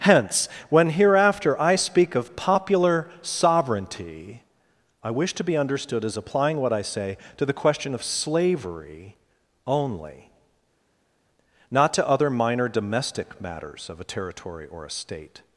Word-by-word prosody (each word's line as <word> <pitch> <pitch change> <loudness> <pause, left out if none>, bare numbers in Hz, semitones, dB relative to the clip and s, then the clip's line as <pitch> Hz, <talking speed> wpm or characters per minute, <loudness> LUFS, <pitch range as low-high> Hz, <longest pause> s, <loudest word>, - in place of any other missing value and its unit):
Hence, - - +5 0.2
when 165 +2 +6
hereafter 200 +3 +4
I 170 +4 +5
speak 180 -3 +2
of 120 -1 -3
popular 180 -3 +2
sovereignty, 110 - -1 0.6
I 110 - -5
wish 155 +10 -1
to - - -4
be 175 -3 -1
understood 140 -4 -2
as 110 -1 -5
applying 145 +7 -1
what 125 -4 0
I 105 - -1
say 100 -1 -6 0.2
to 145 - -1
the 140 0 -4
question 150 -3 0
of 120 - -7
slavery 100 - -3 0.5
only, 125 - -5 1.4
not 140 +5 +3
to - - 0
other 145 +2 +3
minor 120 0 0
domestic 115 +3 -4
matters - - -12
of - - -14
a - - -13
Territory 80 -2 -10
or - - -15
a - - -15
State. 75 -1 -11
140 Hz, 140 wpm, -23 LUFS, 110-170 Hz, 1.4 s, when